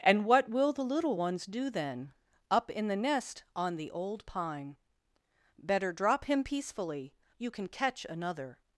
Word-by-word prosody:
And 205 +2 +7
what 250 +2 +8
will 275 +5 +4
the 275 -1 -3
little 275 - +1
ones 175 0 -1
do 245 +7 -3
then, 140 - -5 0.4
up 230 - +4
in 215 0 -2
the 200 -1 +1
nest 260 +2 0
on 175 -1 -1
the 155 -1 -7
old 200 +5 -5
pine? 145 -6 -6 0.8
Better 195 -1 +1
drop 200 +10 +3
him 280 -1 +3
peacefully; 180 - -5 0.2
you 240 0 -5
can 205 -4 -6
catch 260 +6 -1
another. 160 -6 -6
195 Hz, 165 wpm, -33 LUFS, 170-255 Hz, 0.8 s, what